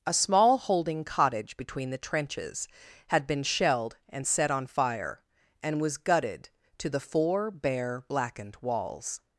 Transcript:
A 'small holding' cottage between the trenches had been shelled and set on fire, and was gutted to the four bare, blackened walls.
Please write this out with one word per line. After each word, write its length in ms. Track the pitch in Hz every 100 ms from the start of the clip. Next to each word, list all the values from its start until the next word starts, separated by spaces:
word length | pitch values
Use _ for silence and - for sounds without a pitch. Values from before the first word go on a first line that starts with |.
| -
A 60 |
'small 440 | 170 - 190 226 262
holding' 460 | - 180 165 156
cottage 540 | 156 - 139 113 107 -
between 340 | 127 139 131
the 60 | 131
trenches 680 | - 156 143 - - - - - - - _
had 180 | 160 139
been 160 | 143
shelled 540 | 139 - 180 123 113 - _
and 160 | 139
set 240 | 135 - 147
on 160 | 135
fire, 580 | 131 - 127 113 78 - _ _ _ _
and 180 | 156 151
was 180 | 156 143
gutted 520 | - 170 123 78 - _ _ -
to 100 | 165
the 100 | 139
four 520 | - 160 160 190 214
bare, 500 | 180 139 131 123 123
blackened 560 | _ 139 120 - 101 -
walls. 580 | 123 117 92 - - - _